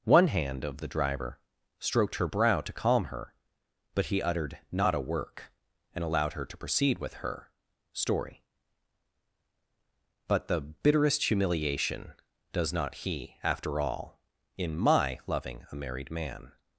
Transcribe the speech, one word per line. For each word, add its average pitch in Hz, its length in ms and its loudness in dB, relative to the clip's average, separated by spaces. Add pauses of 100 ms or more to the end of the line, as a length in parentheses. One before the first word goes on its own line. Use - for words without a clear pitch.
One 165 240 8
hand 69 360 0
of 73 140 -4
the 78 100 -6
driver 69 520 -2 (400)
stroked - 360 0
her 90 120 2
brow 98 360 2
to - 100 -8
calm 117 340 2
her, - 280 -8 (600)
but 95 120 2
he 98 160 0
uttered 80 380 -2 (120)
not 92 220 2
a 73 60 0
work, 69 520 -6 (420)
and 85 100 -2
allowed 76 300 0
her 71 120 -4
to - 120 -14
proceed 135 420 0
with - 160 -6
her, - 360 -8 (400)
story." - 520 -2 (1800)
But 98 200 0
the 85 140 2
bitterest 147 640 2
humiliation 78 880 0 (380)
does 80 200 0
not 78 240 -2
he, 80 480 -6
after 76 360 0
all, 65 420 -4 (360)
in 80 200 -2
my 90 480 2
loving 67 460 -4
a 71 40 -8
married 67 340 -6
man! 65 440 -6 (240)